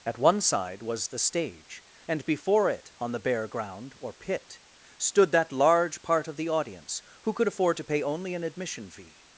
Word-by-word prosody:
At 115 0 -4
one 175 +11 +5
side 95 - +1
was 115 -1 -3
the 125 - -7
stage, 120 - -2 0.2
and 160 -4 -3
before 195 +7 +3
it - - -6
on 120 0 -4
the 120 - -4
bare 115 -2 -1
ground, 105 +6 -9
or - - -10
pit, - - -7 0.4
stood 195 -1 +5
that 165 -2 +4
large 170 +5 +4
part 165 -1 +1
of 160 - -10
the 160 +1 -4
audience 145 - -3 0.2
who 220 - -1
could 230 +1 +1
afford 185 -4 +2
to 155 - -7
pay 150 -1 0
only 180 +5 -4
an 170 - -5
admission 160 - -7
fee. 80 -1 -20
155 Hz, 200 wpm, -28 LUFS, 115-170 Hz, 0.4 s, one